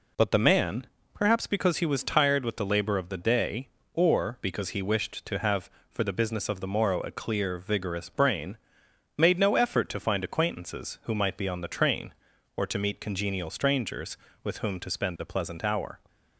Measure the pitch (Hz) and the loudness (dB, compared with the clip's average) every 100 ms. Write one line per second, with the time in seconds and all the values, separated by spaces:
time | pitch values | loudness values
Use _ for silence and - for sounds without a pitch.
0 | _ - 110 104 120 185 90 104 - _ | _ 0 4 6 6 4 2 -4 -8 _
1 | _ - 208 226 - 196 - 160 160 139 | _ 0 2 2 0 0 2 2 0 0
2 | - 156 143 139 120 - 98 104 101 98 | 2 4 6 4 0 -2 2 2 2 0
3 | 90 92 110 120 82 104 139 _ _ - | -2 -2 2 2 2 -4 -8 _ _ 2
4 | 175 104 90 123 95 95 95 101 95 110 | 4 4 0 -4 -4 -4 -4 -4 0 0
5 | - - - 101 107 101 - - _ - | -2 -10 -6 -2 0 0 -4 -20 _ -2
6 | 104 95 113 110 - 95 98 104 107 92 | -2 0 -2 -2 -4 -4 -2 0 2 0
7 | - - - 107 98 90 92 104 92 85 | -4 -6 -4 -2 -2 -4 -2 -2 -2 -6
8 | - - 139 90 80 110 _ _ _ _ | -6 2 2 2 -6 -10 _ _ _ _
9 | _ - 165 180 196 233 240 123 - 101 | _ 2 2 4 2 4 2 0 0 -2
10 | - 101 90 - 170 - - 67 - - | 0 0 -2 0 -2 -2 -8 -8 -8 -10
11 | - 107 98 - 95 90 87 - 151 95 | -4 0 0 0 -4 -2 -6 0 0 0
12 | - - _ _ _ - 98 104 104 101 | -8 -16 _ _ _ -4 -2 0 -2 -2
13 | - 98 101 98 80 - 139 139 110 62 | -6 -2 -2 -2 -6 0 0 2 -2 -6
14 | 80 - - _ 104 - 107 92 - - | -8 -12 -18 _ -8 -4 -4 -4 -6 -4
15 | 95 87 85 95 85 85 107 104 78 - | -4 -4 -4 -4 -4 -4 -2 -2 -4 -10
16 | _ _ _ | _ _ _